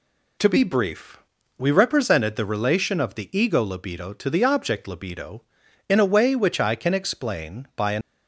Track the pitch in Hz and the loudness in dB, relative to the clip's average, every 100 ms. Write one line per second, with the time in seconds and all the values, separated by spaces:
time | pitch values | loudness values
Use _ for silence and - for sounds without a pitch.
0 | _ _ _ _ 208 190 196 131 95 78 | _ _ _ _ 2 4 2 0 0 -4
1 | - - _ _ _ - 135 147 247 294 | -16 -20 _ _ _ -4 2 4 4 2
2 | 254 156 107 110 101 107 120 180 - 185 | 2 2 2 -2 -4 -2 0 0 0 -2
3 | 117 - 98 190 233 156 104 90 95 85 | -2 -4 -6 -2 0 0 0 -4 -8 -8
4 | 90 104 143 165 247 285 - 107 - 87 | -10 -6 -2 0 2 0 -2 -4 -4 -8
5 | 95 85 73 104 _ _ _ _ _ 202 | -8 -8 -10 -14 _ _ _ _ _ 2
6 | 196 208 247 262 190 - 110 113 175 190 | 4 4 4 2 0 0 -2 0 -2 -2
7 | 185 - 120 87 78 104 135 - 104 107 | -4 -8 -6 -6 -8 -12 -12 -4 -2 -2
8 | - _ | -8 _